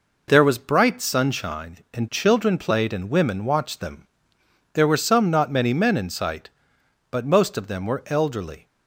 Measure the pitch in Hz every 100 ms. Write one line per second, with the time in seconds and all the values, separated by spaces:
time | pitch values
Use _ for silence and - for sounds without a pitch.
0 | _ _ - 139 143 120 - 151 240 247
1 | - 131 135 135 85 78 82 87 _ 120
2 | 113 - 196 226 220 180 - 113 110 104
3 | 98 165 147 95 110 151 147 - 85 71
4 | _ _ _ _ _ _ _ - 151 151
5 | - 233 196 160 139 135 120 135 233 165
6 | 90 - 87 80 - _ _ _ _ _
7 | _ 127 123 190 190 - 101 95 98 135
8 | - 147 156 117 85 73 _ _